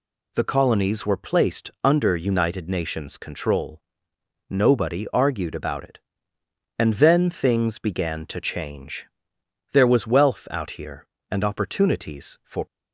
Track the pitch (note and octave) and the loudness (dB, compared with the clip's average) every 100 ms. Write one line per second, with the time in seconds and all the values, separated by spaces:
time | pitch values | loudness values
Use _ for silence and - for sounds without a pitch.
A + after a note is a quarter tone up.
0 | _ _ _ - A2+ C3+ C3+ G#2+ G2 A2 | _ _ _ -4 0 2 4 4 2 0
1 | G#2 G2 - F3 A2 - - _ C3 D3 | 0 -2 0 0 2 -2 -8 _ 2 4
2 | A2 F2 F2+ F#2+ F2 F#2 E2 F#2 D#2+ E2 | 2 2 0 2 0 -2 -4 -4 -2 -6
3 | D2 - - D2 A2+ G2 C#2+ D#2+ _ _ | -6 -8 -8 -4 0 0 -2 -12 _ _
4 | _ _ _ _ _ G2 G#2+ C3 E2+ F2 | _ _ _ _ _ 2 4 4 0 -4
5 | G#2+ A#2 C#3+ A#2 E2+ D#2+ D#2 D2 - - | -2 0 0 0 -4 -4 -4 -6 -10 -20
6 | _ _ _ _ _ _ _ - A2+ G#2 | _ _ _ _ _ _ _ -2 0 4
7 | D3+ F3 F3+ - C3 A#2 A#2 - G#2+ F#2 | 6 6 2 0 0 2 0 -2 -4 -2
8 | E2 D#2+ D#2 F2+ - F2+ D2+ C#2+ C#2 - | -4 -4 -8 -8 -6 -6 -8 -10 -12 -14
9 | - _ _ _ _ _ _ C#3 B2 B2 | -14 _ _ _ _ _ _ 4 6 4
10 | A2 B2+ C#3+ - - E2+ D#2 - D2 C#2+ | 4 4 4 0 -10 -8 -8 -10 -10 -12
11 | _ _ _ G2 G#2 G#2 G2+ - G3 A#2 | _ _ _ -2 -2 -2 -6 0 0 0
12 | - D2 - - _ F#2+ E2+ _ _ | -4 -8 -8 -8 _ -8 -8 _ _